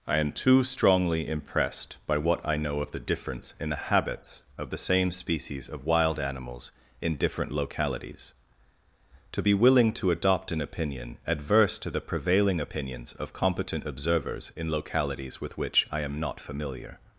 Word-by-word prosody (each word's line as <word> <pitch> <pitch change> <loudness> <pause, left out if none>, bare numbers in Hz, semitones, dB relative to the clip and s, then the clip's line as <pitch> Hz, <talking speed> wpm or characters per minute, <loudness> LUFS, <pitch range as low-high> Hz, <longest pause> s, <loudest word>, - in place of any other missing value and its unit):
I 75 - +2
am 75 -1 +1
too 130 - +5
strongly 90 -9 +3
impressed 75 -1 -2
by 75 - +2
what 85 +3 +1
I 75 - 0
know 75 -1 -2
of 75 - -5
the - - -8
difference - - -3
in 80 - -3
the 75 -2 -4
habits - - 0
of - - -7
the - - -4
same 95 -1 +3
species 80 -6 -2
of 65 - -10
wild 80 -1 +3
animals 65 -4 -6 0.3
in 80 -2 0
different 70 - -1
localities, 70 -1 -4 1.0
to - - -2
be 105 -1 +5
willing 120 +1 +6
to 95 - 0
adopt 95 +2 +2
an 80 -2 -1
opinion 70 -6 -6
adverse 100 +8 +4
to - - -4
the - - -2
prevailing 95 -2 +2
opinions 65 -5 -6
of - - -8
competent 95 -1 -1
observers 75 +2 -1
in 80 -1 -4
localities 70 -3 -3
with - - -7
which - - +3
I 75 - -1
am 70 0 -4
not 80 - -4
familiar. 70 -2 -8
80 Hz, 170 wpm, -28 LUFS, 70-90 Hz, 1.0 s, willing